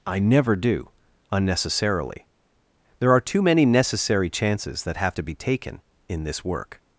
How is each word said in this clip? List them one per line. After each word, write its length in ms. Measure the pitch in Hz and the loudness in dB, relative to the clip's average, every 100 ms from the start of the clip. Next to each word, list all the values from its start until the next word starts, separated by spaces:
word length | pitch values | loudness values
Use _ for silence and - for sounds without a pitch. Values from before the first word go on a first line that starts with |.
"I 140 | - 95 | -4 0
never 360 | 101 135 120 | 4 4 2
do, 360 | 98 120 82 - _ _ _ _ | 0 0 -2 -6 _ _ _ _
unnecessarily. 920 | 98 95 87 - - 104 92 65 - _ _ _ _ _ _ _ _ | -2 0 -2 -4 -2 -2 -2 -4 -12 _ _ _ _ _ _ _ _
There 120 | 123 | 4
are 100 | 127 | 4
too 200 | - 196 | 4 0
many 240 | 185 165 | 4 4
necessary 640 | 135 120 127 110 - 101 87 | 6 4 2 -2 0 0 0
chances 540 | - 107 104 - 82 | -2 -2 -2 -6 -8
that 140 | - 82 | -8 -4
have 180 | 95 - | -4 -4
to 80 | |
be 120 | 82 78 | -8 -8
taken, 460 | - 131 - - _ _ _ | -4 -4 -6 -14 _ _ _
in 160 | 85 | -6
this 200 | 78 - | -6 -6
work." 380 | 90 82 - - _ | -6 -6 -8 -20 _